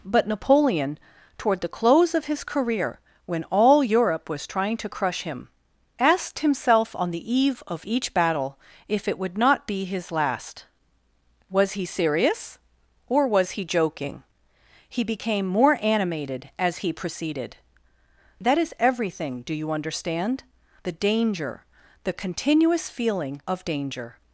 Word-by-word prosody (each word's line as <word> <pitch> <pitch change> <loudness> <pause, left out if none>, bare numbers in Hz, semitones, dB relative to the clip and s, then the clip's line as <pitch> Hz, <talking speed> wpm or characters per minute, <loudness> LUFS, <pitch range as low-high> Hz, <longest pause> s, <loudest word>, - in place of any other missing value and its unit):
But 215 +3 +2
Napoleon, 215 - +3 0.4
toward 195 -4 0
the 170 - -5
close 320 +9 +5
of 320 -2 0
his 300 0 -3
career, 235 -9 -2 0.3
when 165 -2 -4
all 255 +9 +7
Europe 225 -10 +2
was 150 -3 -5
trying 200 +4 -2
to 215 -2 -7
crush 190 -3 -2
him, - - -9 0.5
asked 320 +8 +3
himself 255 -7 +3
on 180 -1 -2
the 170 +8 -5
eve 265 0 +2
of 170 -2 -8
each 240 +6 -2
battle 155 -6 +1 0.3
if 210 -1 -3
it - - -1
would 190 0 -5
not 260 +5 +4
be 195 -2 -3
his 185 -1 -6
last." 155 -3 -3 0.8
Was 195 +1 +2
he 195 -3 -4
serious? 170 - 0 0.5
Or 280 +2 +3
was 190 -5 +2
he 200 -4 -5
joking? 160 -4 -1 0.6
He 240 - -2
became 215 -3 -2
more 260 +9 +5
animated 155 -11 -1
as 180 -1 +1
he 170 -5 -3
proceeded: 155 -7 -7 0.8
"That 260 +7 +3
is 330 -1 -1
everything, 190 - 0
do 155 - -6
you 155 0 -4
understand, 165 - -3 0.4
the 180 -3 -4
danger! 205 -3 -1 0.4
The 185 - -1
continuous 305 - +2
feeling 180 - -3
of 185 0 -4
danger! 135 -7 -5
195 Hz, 145 wpm, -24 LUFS, 165-240 Hz, 0.8 s, all